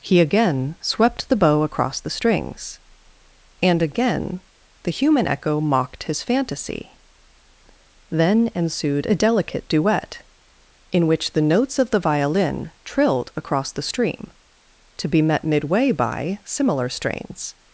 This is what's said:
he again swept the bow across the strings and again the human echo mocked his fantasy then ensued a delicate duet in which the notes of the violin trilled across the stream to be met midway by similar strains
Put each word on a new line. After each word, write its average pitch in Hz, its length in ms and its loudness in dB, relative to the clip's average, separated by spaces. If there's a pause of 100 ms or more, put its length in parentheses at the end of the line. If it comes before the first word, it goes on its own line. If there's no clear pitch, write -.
he 180 160 4
again 156 640 2
swept - 480 0
the 262 60 4
bow 151 260 4
across 135 400 -2
the - 80 -8
strings - 720 -4 (800)
and 175 220 2
again 185 580 -4 (420)
the - 80 -2
human 285 360 2
echo 151 340 -2
mocked 139 440 -2
his - 180 -4
fantasy - 760 -4 (1120)
then 196 440 2
ensued 151 520 -2
a 214 80 2
delicate 214 540 0
duet 170 540 0 (680)
in 170 160 4
which 160 280 0
the 156 80 2
notes 175 360 2
of 254 120 2
the 208 100 2
violin 151 720 0 (140)
trilled 180 500 0
across 139 360 -4
the 143 100 -6
stream - 500 -4 (640)
to - 120 -6
be 156 120 4
met 156 240 2
midway 160 480 0
by 135 520 -4
similar 147 440 -2
strains - 680 -8 (200)